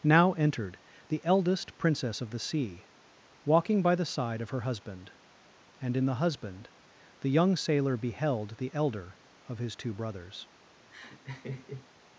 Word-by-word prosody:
Now 165 +4 +8
entered 135 - 0 0.3
the 155 -1 -1
eldest 185 0 +3
Princess 135 -9 0
of 120 - -6
the 120 0 -6
Sea, 120 - -3 0.6
walking 170 +7 +5
by 175 0 +5
the 175 -1 -1
side 115 -6 -3
of 115 - -6
her 130 -2 -3
husband. 100 -6 -7 0.7
And 125 0 -2
in 130 0 +3
the 135 -1 +1
husband 125 - -3 0.5
the 135 - -1
young 170 +5 +5
sailor 140 -5 +2
beheld 120 -3 -2
the 130 +2 -6
elder 105 -12 -2 0.3
of 125 - -9
his 120 -3 -5
two 120 - -6
brothers. 100 -3 -9
130 Hz, 145 wpm, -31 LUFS, 110-155 Hz, 0.7 s, Now